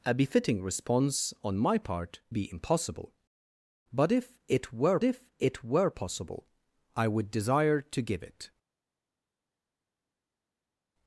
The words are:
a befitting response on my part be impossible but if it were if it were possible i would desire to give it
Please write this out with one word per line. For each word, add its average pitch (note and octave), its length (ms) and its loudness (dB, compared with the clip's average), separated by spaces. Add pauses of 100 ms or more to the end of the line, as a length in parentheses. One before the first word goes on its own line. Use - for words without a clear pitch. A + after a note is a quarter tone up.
a B2 120 2
befitting C3+ 480 2
response B2+ 680 0 (120)
on G2 160 0
my F#3 180 2
part F2 520 -6
be G#2 240 -4
impossible - 640 -4 (760)
but C#3+ 200 2
if B3 360 0
it - 240 0
were D3+ 320 2
if B3 360 0
it - 240 0
were D3+ 280 2
possible F2+ 580 -8 (480)
i A2+ 140 2
would G#2+ 240 -2
desire C#3+ 480 2
to - 220 -6
give G#2+ 200 -4
it - 300 -18 (2500)